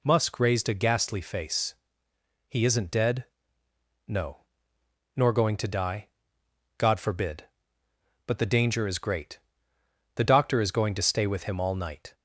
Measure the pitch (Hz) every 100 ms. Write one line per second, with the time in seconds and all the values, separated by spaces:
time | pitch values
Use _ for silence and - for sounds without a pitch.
0 | 139 165 - - 120 120 - 101 113 117
1 | - 104 - 95 80 - - - _ _
2 | _ _ _ _ _ 123 120 117 90 113
3 | 113 123 - _ _ _ _ _ _ _
4 | - 101 73 - _ _ _ _ _ _
5 | _ - 123 117 110 107 104 98 92 101
6 | - _ _ _ _ _ _ _ 113 110
7 | - 90 92 76 - _ _ _ _ _
8 | _ _ - - 101 117 120 113 104 90
9 | - 87 76 - _ _ _ _ _ _
10 | _ - 117 135 143 123 101 117 107 101
11 | - - 101 98 - 92 92 95 82 73
12 | - _